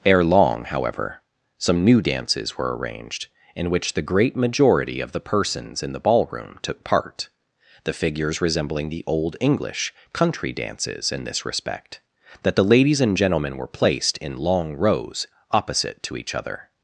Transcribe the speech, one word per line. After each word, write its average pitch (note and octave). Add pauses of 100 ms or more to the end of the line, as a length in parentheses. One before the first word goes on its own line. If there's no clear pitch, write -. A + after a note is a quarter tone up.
Ere F#2
long, D#2+
however, A#1+ (380)
some F2
new A#2
dances B1+
were B1+
arranged, A#1 (280)
in F2
which F2
the F#2
great F#2+
majority G#2+
of B1+
the -
persons C2+
in C#2
the C2+
ballroom C2+
took -
part; - (540)
the D2+
figures D#2
resembling D#2
the E2
old D#2+
English A#2 (200)
country D#3
dances -
in C2
this -
respect, - (440)
that F#2
the G2+
ladies C3+
and G2+
gentlemen D#2
were C2
placed -
in C2+
long E2
rows C#2+ (240)
opposite -
to -
each -
other. - (140)